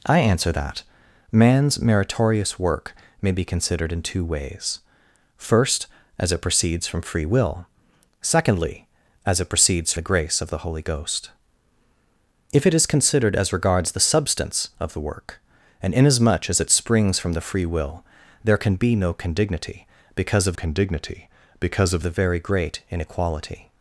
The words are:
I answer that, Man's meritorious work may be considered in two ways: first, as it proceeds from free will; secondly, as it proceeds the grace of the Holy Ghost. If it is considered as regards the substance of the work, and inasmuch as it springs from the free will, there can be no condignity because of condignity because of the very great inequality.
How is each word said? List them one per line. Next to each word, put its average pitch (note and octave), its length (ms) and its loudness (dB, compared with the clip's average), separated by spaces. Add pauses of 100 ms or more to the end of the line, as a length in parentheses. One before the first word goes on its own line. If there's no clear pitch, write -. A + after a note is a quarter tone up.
I D#3 140 4
answer F#2+ 320 2
that, D2 320 -6 (500)
Man's C3 460 6
meritorious A2 800 0
work F2 340 -2 (280)
may G2 100 0
be F#2 140 -2
considered E2+ 480 -2
in E2 80 -4
two F2+ 240 -4
ways: D2 540 -6 (580)
first, - 480 2 (320)
as F#2 140 -2
it E2+ 100 -2
proceeds E2+ 460 -2
from - 160 -6
free D#2+ 220 -4
will; F#2 420 0 (520)
secondly, - 680 0 (400)
as F#2+ 120 0
it F2+ 100 -4
proceeds F2 440 2
the E2 140 -6
grace E2 340 0
of D#2+ 80 -8
the D#2 80 -6
Holy D#2+ 240 -6
Ghost. - 480 -6 (1200)
If C#3+ 140 4
it F3 80 4
is D#3+ 120 2
considered C3 480 2
as G2 200 0
regards F2+ 380 0
the - 180 0
substance - 680 -2
of E2 140 -6
the - 80 -8
work, - 400 -10 (420)
and F#2+ 120 -2
inasmuch A#2+ 560 4
as F2 100 0
it - 100 -2
springs G#2+ 480 2
from F2 140 -4
the E2 80 -2
free F#2 260 -2
will, D#2+ 380 -4 (400)
there G#2+ 140 4
can G2 180 2
be A#2+ 180 2
no F2+ 200 0
condignity F2+ 720 -4 (300)
because F#2+ 300 2
of F2+ 120 -2
condignity E2+ 760 -4 (320)
because F2+ 320 2
of F2 120 -2
the F2+ 60 -2
very F2 280 0
great F2 520 -4
inequality. E2 800 -6 (100)